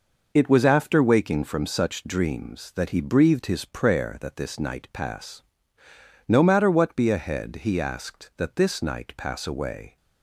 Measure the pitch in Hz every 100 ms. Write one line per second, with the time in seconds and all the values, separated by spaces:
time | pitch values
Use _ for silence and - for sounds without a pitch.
0 | _ _ _ 147 131 131 135 147 - 160
1 | 120 113 - 76 71 78 76 - 87 -
2 | - 92 82 62 58 58 - - 87 90
3 | 71 131 160 143 - 85 - - 123 80
4 | 58 53 67 - 67 - 71 64 - -
5 | 69 53 - - _ _ _ _ - -
6 | - _ - 113 175 196 202 165 165 -
7 | 117 98 85 69 57 60 110 90 71 64
8 | - _ - - 87 - 190 - 78 60
9 | - - 69 64 - 67 67 50 53 _
10 | _ _